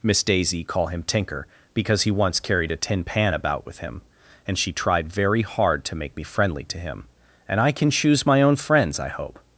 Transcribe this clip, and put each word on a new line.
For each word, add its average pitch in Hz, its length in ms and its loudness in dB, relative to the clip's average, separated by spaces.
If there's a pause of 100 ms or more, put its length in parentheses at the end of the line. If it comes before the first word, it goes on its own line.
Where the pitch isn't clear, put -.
Miss 101 200 2
Daisy 90 400 0
call 85 240 -2
him 85 160 -6
Tinker, 85 440 -4 (260)
because 107 300 0
he 107 80 2
once 98 280 0
carried 85 320 0
a 82 60 -2
tin 95 260 -2
pan 104 320 0
about 73 320 -4
with - 140 -16
him, - 220 -10 (460)
and 95 100 -2
she - 160 -2
tried 85 380 0
very 101 300 2
hard 90 440 0
to - 100 -6
make 76 200 -8
me 80 80 -8
friendly 78 420 0
to - 140 -10
him; 78 280 -10 (400)
and 98 120 0
I 131 120 4
can 147 200 2
choose 147 340 2
my 139 160 6
own 143 140 6
friends, 135 440 2
I 67 100 -6
hope. - 300 -10 (180)